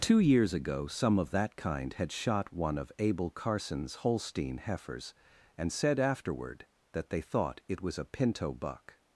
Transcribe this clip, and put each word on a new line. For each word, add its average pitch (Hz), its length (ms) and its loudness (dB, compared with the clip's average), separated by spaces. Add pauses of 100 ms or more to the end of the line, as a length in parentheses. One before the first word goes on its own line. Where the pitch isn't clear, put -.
Two 226 160 6
years 131 340 8
ago 73 360 -2
some 107 320 4
of 80 100 0
that 101 260 0
kind 69 380 -4
had 82 180 -4
shot 104 400 -2
one 80 280 -2
of 69 180 -8
Abel 90 320 0
Carson's 80 720 -4
Holstein 85 560 -2
heifers, 65 560 -8 (420)
and 82 160 -2
said 147 280 0
afterward 76 680 -4 (280)
that - 180 -6
they 85 100 -2
thought 82 460 -2
it 92 140 -4
was 90 180 -4
a 76 60 -6
pinto 107 460 -2
buck. 64 460 -10 (180)